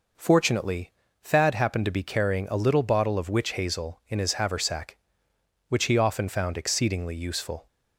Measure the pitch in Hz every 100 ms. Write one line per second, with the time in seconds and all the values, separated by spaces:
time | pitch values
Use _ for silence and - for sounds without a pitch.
0 | _ _ - 165 - 113 95 90 87 _
1 | _ _ - 151 156 113 120 117 101 95
2 | - 110 101 95 98 104 120 147 117 107
3 | 107 101 90 110 - - 92 87 82 -
4 | _ 104 92 - 104 90 - 80 - -
5 | _ _ _ _ _ _ _ 117 - 117
6 | 110 - 98 - 90 85 - - 117 92
7 | 85 85 87 87 - 80 _ _ _